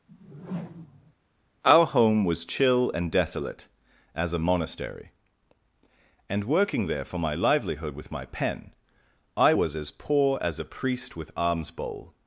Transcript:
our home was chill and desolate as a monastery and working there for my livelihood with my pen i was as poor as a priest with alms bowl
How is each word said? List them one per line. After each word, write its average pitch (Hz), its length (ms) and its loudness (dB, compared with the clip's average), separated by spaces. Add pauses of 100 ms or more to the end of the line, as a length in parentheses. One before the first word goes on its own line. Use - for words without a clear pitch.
(1600)
our 156 220 8
home 110 380 4
was 85 200 0
chill 127 460 2
and 85 180 -2
desolate 80 600 -2 (480)
as 82 160 0
a 85 60 0
monastery 76 720 -2 (1160)
and 101 140 0
working 135 460 2
there 71 160 -2
for 87 140 -6
my 78 180 0
livelihood 87 580 0
with 73 160 -12
my 67 140 -6
pen - 480 -6 (640)
i 143 180 4
was 87 260 2
as 76 140 -4
poor 139 500 0
as 82 200 -2
a - 120 -6
priest 127 440 -4
with 82 200 -8
alms 85 360 0
bowl 55 420 -8 (120)